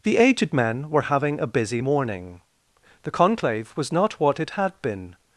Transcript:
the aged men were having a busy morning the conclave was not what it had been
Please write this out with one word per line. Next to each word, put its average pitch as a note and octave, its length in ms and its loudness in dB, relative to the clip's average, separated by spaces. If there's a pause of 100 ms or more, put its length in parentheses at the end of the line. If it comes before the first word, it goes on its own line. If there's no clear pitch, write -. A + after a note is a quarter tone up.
the G#3+ 140 2
aged A#3 340 4
men B2+ 380 0
were D3+ 140 2
having D3 360 0
a D#3 60 -2
busy A#2 360 -2
morning A2 640 -4 (640)
the - 60 -8
conclave D#3 680 0
was C#3+ 160 -4
not F#3 280 0
what D3 180 2
it D#3+ 120 -6
had F#3+ 300 -2
been F#2+ 360 -8 (200)